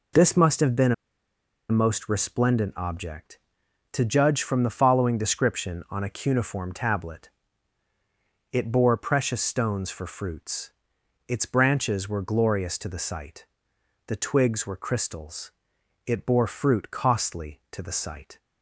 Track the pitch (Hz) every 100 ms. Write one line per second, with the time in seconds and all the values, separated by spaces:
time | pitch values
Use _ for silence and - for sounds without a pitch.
0 | _ 151 175 - 165 - 143 123 131 117
1 | _ _ _ _ _ _ - 110 110 107
2 | - 104 - - 123 120 98 - 90 85
3 | 85 76 _ - _ _ _ _ _ -
4 | 113 143 139 143 - 127 120 - 131 127
5 | 123 117 104 - 127 - 98 85 - 101
6 | 101 - 143 127 104 98 90 90 120 101
7 | 82 78 - _ _ _ _ _ _ _
8 | _ _ _ _ _ 123 117 123 123 117
9 | - 143 - 120 - - 113 101 92 -
10 | 90 - 98 78 - - - _ _ _
11 | _ _ - 123 - 127 131 143 - 101
12 | 95 104 92 110 113 101 90 - 101 87
13 | - 85 73 - _ _ _ _ _ _
14 | - 107 - 139 127 110 - 95 - 120
15 | - 80 78 - - _ _ _ _ _
16 | - 117 - 123 113 - 143 110 - -
17 | 131 117 - 85 78 73 _ - 90 -
18 | - 73 71 - _ _